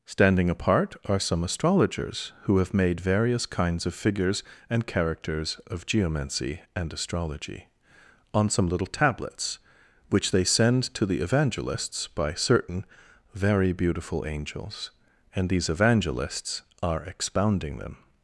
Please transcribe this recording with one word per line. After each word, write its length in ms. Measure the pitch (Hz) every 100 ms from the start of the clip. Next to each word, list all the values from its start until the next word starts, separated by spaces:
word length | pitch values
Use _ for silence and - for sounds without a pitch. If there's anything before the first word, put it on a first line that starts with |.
Standing 440 | - - 98 92 87
apart 460 | 85 - 104 196 -
are 140 | - 98
some 240 | - 85
astrologers, 880 | 87 - 160 196 107 - 60 - - -
who 140 | - 95
have 160 | 90
made 260 | 101 90 87
various 460 | 95 98 117 120
kinds 400 | - - 87 85
of 80 | 90
figures 480 | - 110 101 92 104 - - _
and 200 | 117 113
characters 720 | 92 82 80 - 78 80 - -
of 180 | 90
geomancy 760 | - 110 90 76 69 - 62 76 -
and 160 | - 80
astrology 760 | - - 87 82 71 - 50 - _ _ - - _ _
on 160 | 107 107
some 200 | - 90
little 180 | 87 92
tablets, 720 | - 147 101 76 - - - _ _ _ _ _
which 220 | 101 -
they 140 | 95
send 400 | 90 - 117 127 -
to 100 | -
the 160 | 98 85
Evangelists 880 | 87 135 143 - 62 - - - -
by 240 | - 76
certain 540 | - - 120 - 90 - - - _ _
very 380 | 98 98 101 95
beautiful 500 | 87 87 82 - 82
angels; 640 | 76 76 73 - - - - _ _ _ _ -
and 140 | 90
these 180 | 90 85
Evangelists 920 | 80 110 113 85 62 64 - - - _ _
are 200 | 87 80
expounding 760 | 80 - - 98 104 95 78 62
them. 220 | - - _ _